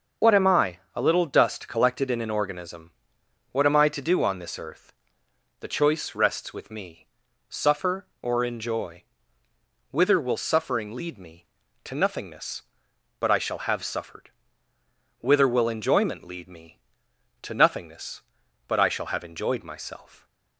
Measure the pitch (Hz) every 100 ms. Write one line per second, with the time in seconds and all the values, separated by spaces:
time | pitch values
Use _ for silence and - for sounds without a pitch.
0 | _ _ 226 208 190 175 98 87 _ 120
1 | 135 175 165 143 117 - - 117 123 -
2 | 131 120 113 107 98 90 87 85 82 _
3 | _ _ _ _ _ 135 143 147 147 151
4 | 135 175 110 95 87 - 80 78 _ _
5 | _ _ _ _ _ _ 107 - 147 156
6 | - 104 107 - - 101 - 110 92 80
7 | _ _ _ _ _ - 147 151 185 190
8 | _ _ 123 120 120 120 110 113 92 85
9 | _ _ _ _ _ _ _ _ _ 139
10 | 180 190 123 113 - 160 - 120 104 120
11 | 170 107 87 85 _ _ _ _ - 139
12 | 196 - 95 80 - - _ _ _ _
13 | _ _ 110 101 - 92 - 104 - 92
14 | - - _ _ _ _ _ _ _ _
15 | _ _ 123 139 135 123 117 110 117 165
16 | 208 90 85 90 87 87 82 _ _ _
17 | _ _ _ _ - 113 165 - 85 80
18 | - - _ _ _ _ _ 107 95 -
19 | 87 92 85 82 107 131 87 76 - -
20 | - - _ _ _